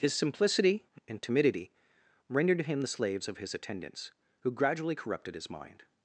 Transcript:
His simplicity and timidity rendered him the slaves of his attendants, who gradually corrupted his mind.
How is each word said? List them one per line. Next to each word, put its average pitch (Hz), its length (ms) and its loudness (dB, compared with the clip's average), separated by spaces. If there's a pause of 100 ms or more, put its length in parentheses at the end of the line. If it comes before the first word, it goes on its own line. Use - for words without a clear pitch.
His 143 140 2
simplicity 190 680 4 (240)
and 110 140 -8
timidity 117 480 4 (580)
rendered 170 340 4
him 143 200 -2
the 135 80 0
slaves 98 400 -2
of 101 120 -8
his 98 140 -8
attendants, - 600 -10 (300)
who 131 100 0
gradually 156 420 -2
corrupted 95 400 -6
his 82 160 -10
mind. 76 360 -14 (200)